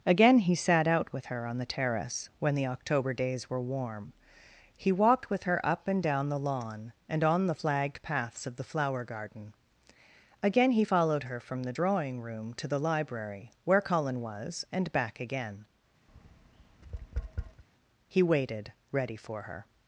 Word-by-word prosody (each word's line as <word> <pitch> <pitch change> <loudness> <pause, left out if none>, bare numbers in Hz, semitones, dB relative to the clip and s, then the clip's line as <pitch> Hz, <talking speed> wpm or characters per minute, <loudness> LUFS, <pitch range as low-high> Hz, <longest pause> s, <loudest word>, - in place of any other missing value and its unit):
Again 225 +8 +9
he 180 -5 +3
sat 165 -1 +4
out 165 -4 +2
with 135 -1 -7
her 120 -1 -5
on 120 +1 -5
the 125 - -3
terrace 120 -2 -2
when 150 -2 +2
the 140 -1 0
October 130 +1 -1
days 130 -1 -3
were 130 0 -2
warm; 125 -5 -6 0.6
he 195 - +1
walked 225 +7 +5
with 200 -3 -2
her 180 -1 +1
up 170 +2 0
and 195 -1 +1
down 145 -4 0
the 145 0 -2
lawn 120 -5 -5 0.2
and 160 0 -1
on 165 +4 +4
the 170 - +1
flagged 140 -3 -1
paths 135 -3 -4
of 125 -2 -8
the 135 - -7
flower 135 -4 -2
garden. 110 -2 -11 0.9
Again 250 +6 +5
he 220 -2 +4
followed 165 -8 +3
her 125 -1 -7
from 130 +2 -7
the 125 0 -5
drawing 155 -3 0
room 115 0 -9
to 155 - -7
the 145 -1 -1
library 120 -9 -3
where 195 +3 +6
Colin 145 -10 0
was, 115 +9 -7
and 185 -2 -2
back 125 -8 -1
again. 115 -5 -6 2.4
He 185 - +4
waited, 130 - +1 0.2
ready 125 -5 -2
for 110 -1 -10
her. - - -12
135 Hz, 165 wpm, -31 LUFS, 120-170 Hz, 2.4 s, Again